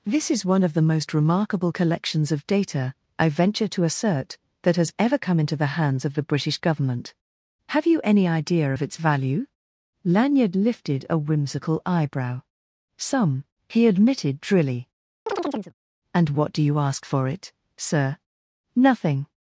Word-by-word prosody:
"This 300 +10 0
is 235 -10 0
one 190 +1 +3
of 180 -4 +1
the 165 - +1
most 160 -1 +1
remarkable 175 +4 +1
collections 165 -3 -1
of 150 -2 -3
data, 150 -10 -1 0.2
I 160 - +3
venture 195 +8 +1
to 185 -1 -2
assert, 165 - -1 0.3
that 175 -1 +3
has 170 -1 +1
ever 235 +8 +2
come 180 -6 +1
into 155 +1 -1
the 145 -1 -1
hands 145 -4 0
of 150 - -2
the 150 - -2
British 145 0 -1
Government. 140 -7 -2 0.5
Have 305 +3 0
you 330 -2 +5
any 205 -3 +5
idea 160 -3 0
of 135 - -3
its 140 - -5
value?" 150 - 0 0.6
Lanyard 225 +3 +3
lifted 190 - -1
a 165 - +2
whimsical 150 0 -2
eyebrow. 140 -8 -2 0.6
"Some," 155 - 0 0.2
he 230 0 +5
admitted 200 - +3
drily. 135 -11 0 1.2
"And 175 -4 +3
what 150 +1 0
do 155 - 0
you 150 0 +2
ask 140 -1 -2
for 135 -2 -1
it, 165 +9 -8 0.2
sir?" 145 -1 -1 0.6
"Nothing." 220 - +3
160 Hz, 155 wpm, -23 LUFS, 145-195 Hz, 1.2 s, you